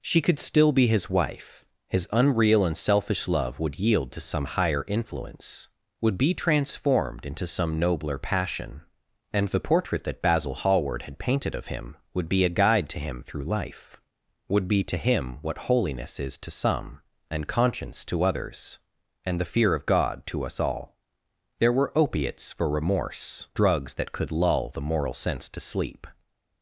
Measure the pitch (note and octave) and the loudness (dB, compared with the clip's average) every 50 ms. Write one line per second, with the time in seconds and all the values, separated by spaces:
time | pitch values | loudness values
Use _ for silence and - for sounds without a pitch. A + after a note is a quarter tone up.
0 | - - - E3+ - - D#3 - - - - D3+ D3+ D3+ C3+ C3+ B2+ A2+ A2+ G2+ | -4 2 2 4 4 4 2 2 0 4 6 6 6 8 6 6 4 6 4 2
1 | - - F#2 F#2 D#2 B1 - - - - - - _ _ _ _ _ _ - F#2 | 2 2 2 2 2 0 -4 -12 -16 -20 -20 -20 _ _ _ _ _ _ 0 0
2 | F2 - - - - D3 B2+ A2+ A2 G#2+ A2 G#2+ G2 E2+ D#2 - - - G2+ G#2 | 0 2 2 4 4 4 4 4 6 6 6 6 4 4 2 2 2 4 2 2
3 | - - G2+ - - - F2 D2+ C2+ B1 C2 - D#2+ D#2 C#2+ - G2 A2+ A2 E2+ | 2 0 -2 -2 0 0 0 0 0 -2 -2 -2 -2 -2 -2 0 2 2 2 2
4 | C2+ A#1+ - - - - - D#2 C#2 - - - F#2 E2 D2+ C#2+ C2 - G2+ A2+ | 0 -2 -6 -4 -4 -2 -2 -2 -4 -2 -2 0 0 0 0 -2 -2 -2 -4 -4
5 | A2+ - - C2+ A1 A1 A1+ - - - - - - _ _ _ _ _ _ _ | -4 -4 -8 -8 -8 -8 -10 -6 -4 -4 -4 -4 -8 _ _ _ _ _ _ _
6 | - A2+ G2 F#2 C3 E3 F3+ - - E3+ D#3 D3 C#3 - - - - C#3+ C3+ G#2+ | 0 0 2 2 0 0 0 0 0 2 2 2 2 0 -4 -2 0 2 2 2
7 | D2 A#1+ A1+ A1+ - C#2 C#2 - F2+ E2+ - - F2 E2 D#2+ D#2+ E2+ F2+ F2 D2+ | 0 -2 -6 -8 -8 -8 -4 -2 -2 -2 0 0 0 0 0 2 2 2 2 0
8 | D#2 D2 C#2+ C#2+ - - G2+ F#2 F#2 - - - A#1+ A1+ - D2+ - _ _ _ | -2 -4 -4 -4 -2 -2 -2 -2 -2 -2 -6 -8 -10 -10 -12 -14 -16 _ _ _
9 | _ _ _ _ _ _ - G#2 G2+ G2 - - - - D#3 F3+ F3+ - - D#2 | _ _ _ _ _ _ -2 0 0 2 0 -2 0 2 0 0 2 -2 -4 -4
10 | - D#2+ D2 - - F2 E2+ E2 C#2+ C#2+ C2 - - G2 F#2+ F2+ D2 C#2 A#1+ A#1 | -2 -6 -6 0 2 2 2 2 0 -2 -6 -2 0 2 2 2 2 0 -4 -6
11 | - - C#2 _ - B2 C3 C#3 - D#2 - A#1+ - - C#2 A1+ A1 A#1 - _ | -8 -10 -12 _ -2 -2 -2 0 -2 -4 -6 -6 -8 -8 -8 -8 -8 -10 -14 _
12 | _ _ _ F2+ E2+ E2+ F#2+ F#2+ F#2 F2 E2 G2 G2 G#2+ A2+ G#2+ D#2 - - D2+ | _ _ _ -4 -2 2 2 4 4 4 4 2 4 4 4 2 0 -2 -6 -6
13 | D2+ D2+ B1+ B1 B1 - - D2 C#2 D#2+ G#2 G#2+ D2+ - - - - - - _ | -4 -6 -6 -8 -10 -8 -8 -6 -4 -2 -2 -2 -4 -6 -10 -16 -20 -20 -20 _
14 | _ _ _ _ _ _ _ _ _ _ G2 G#2 F#2+ F2+ G#2 G2 F#2 - - E2 | _ _ _ _ _ _ _ _ _ _ 0 0 2 2 0 0 2 0 -2 0
15 | D#2+ B2 B2 F#2 C2+ B1+ B1+ C2+ D2+ D#2 D#2 - - - B2 B2+ G2+ D#2 C2+ A#1+ | 2 2 2 2 0 -4 -8 -6 -6 -6 -6 -4 0 0 2 2 2 0 -2 -4
16 | A#1 - - - C#2 C2 - - - - - - - A#2 E2+ A#1+ G#1 G#1+ - - | -6 -6 -6 -4 -4 -4 -4 -6 -6 -6 -4 -2 0 0 0 -2 -6 -10 -14 -16
17 | _ _ _ _ _ _ D#2 D#2 D2 - - A#2+ A#2+ B2 - - - A#1+ - - | _ _ _ _ _ _ -6 -6 -4 -2 0 2 2 2 0 -2 -10 -8 -6 -6
18 | - - F2+ E2 F2 F#2+ D2+ C2 G#1+ G#1+ - - - - - _ _ _ _ _ | -4 -2 0 2 2 2 0 -2 -6 -6 -6 -6 -6 -6 -8 _ _ _ _ _
19 | _ _ _ _ _ F#2 F2+ F2 F2 - - A#2 A2+ G2 E2 D2 - - G2 F2+ | _ _ _ _ _ -4 -2 -2 -2 0 2 2 4 4 2 0 0 2 2 2
20 | C#2+ G#1+ G#1+ C2 - - - D2+ C2+ B1+ - - E2 C#2 A#1+ A1+ - - _ _ | 2 0 -2 -6 -8 -6 -4 -4 -4 -4 -2 -2 -2 -2 -2 -4 -8 -12 _ _
21 | _ _ _ _ _ _ _ _ _ _ _ _ A#2 A#2+ A#2+ B2+ C#3 - - D#3 | _ _ _ _ _ _ _ _ _ _ _ _ 2 2 4 2 0 2 2 0
22 | D#3 - - E2 C#2 B1 - - - - - - E2+ D2+ D2 D2+ D2+ F2 G2 F2 | 2 2 2 -2 -2 -2 -2 -4 -4 -4 -2 -2 0 0 0 0 2 2 0 0
23 | A1+ G1+ - - - - - - - _ _ - G#2 F#2+ F2 D2 C2+ B1 - - | -2 -4 -6 -6 -4 -4 -4 -6 -8 _ _ 2 2 4 4 2 -2 -4 -6 -6
24 | C2 - - - D#2+ C#2+ D#2 E2 F2+ F2 D#2 C2 A#1 A#1+ - - C#2 D2+ D#2+ D#2 | -6 -6 -4 -4 -4 -2 0 2 2 4 2 2 0 -4 -6 -4 -2 0 0 0
25 | C#2+ B1+ B1 - - F2+ C#2+ B1 - - - - - - - G2 E2+ - - - | 0 0 -2 -2 -2 -2 -2 -2 -4 -6 -4 -4 -4 -2 0 -2 -2 -2 -6 -12
26 | - - - _ _ _ _ _ _ _ _ _ | -18 -20 -20 _ _ _ _ _ _ _ _ _